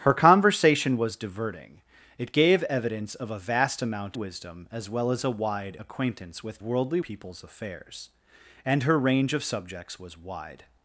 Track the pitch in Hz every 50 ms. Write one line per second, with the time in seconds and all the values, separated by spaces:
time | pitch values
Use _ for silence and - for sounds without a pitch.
0 | - 139 131 - - 160 180 202 196 208 196 - - 156 147 139 - 139 127 113
1 | 117 113 104 - 117 101 92 107 113 110 87 80 - - - - _ _ _ -
2 | - - _ - 160 - - 147 156 170 190 180 165 - 143 127 110 117 110 107
3 | 107 104 - - 127 107 110 101 90 120 117 123 135 139 - - 131 117 110 101
4 | 101 98 - 113 104 95 87 - - 87 82 87 87 - 110 117 107 101 110 120
5 | 120 123 127 120 - 135 117 104 110 107 104 101 98 98 87 - 110 - - -
6 | 131 123 107 - 95 85 80 - - 110 104 - 98 113 120 127 127 131 160 180
7 | 165 - 104 101 - 92 87 - - - - - 117 101 87 85 - - - -
8 | - - _ _ _ _ _ - - - - - _ 131 139 147 123 147 165 151
9 | 127 131 131 135 135 131 147 143 - - - 104 87 87 92 87 87 - - -
10 | 92 90 80 82 82 92 92 82 78 78 69 67 - _ _ _